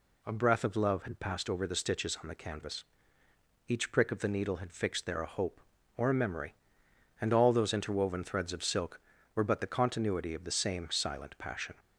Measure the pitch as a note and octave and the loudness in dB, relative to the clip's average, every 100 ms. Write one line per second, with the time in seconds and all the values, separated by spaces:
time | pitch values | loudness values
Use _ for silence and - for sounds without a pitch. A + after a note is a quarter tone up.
0 | _ _ - A2+ A#2+ A2+ A2+ G#2+ G#2 F#2+ | _ _ -8 2 4 6 4 2 2 2
1 | - - F#2 F#2 - F2+ F#2 F2+ - F#2 | -4 -6 -4 -4 -2 -2 0 -2 0 -2
2 | E2 - E2 E2 - D2+ D2+ - - _ | -2 -6 -8 -10 -8 -8 -8 -10 -12 _
3 | _ _ _ _ _ _ - A#2 - - | _ _ _ _ _ _ -4 -2 2 4
4 | A2+ G#2 G#2 G2+ G2+ F2 F2 - - - | 2 2 0 0 0 -2 -6 -4 -2 -2
5 | - E2+ D#2+ - F2+ - _ _ _ - | -4 -6 -4 -2 -4 -4 _ _ _ -2
6 | A#2+ C3 A#2 E2 D2+ _ _ _ _ _ | 0 2 0 -2 -8 _ _ _ _ _
7 | _ _ A2 A#2 B2 A#2+ G#2 G#2+ G2 G2+ | _ _ 4 6 8 6 2 0 0 0
8 | G2 F2+ F2 G2 E2+ F2 - G2+ E2+ - | 2 0 -2 -4 -4 -4 -2 -2 -4 -10
9 | _ _ _ - G#2+ G#2+ G2 - B2 - | _ _ _ 0 2 2 0 0 0 2
10 | A2 F2+ E2 D#2+ E2+ - G#2+ F2 F2 - | 0 0 -2 -6 -2 -2 0 -2 -4 -4
11 | - C#2+ C#2+ - C#2+ - - - _ | -4 -6 -10 -10 -8 -6 -8 -10 _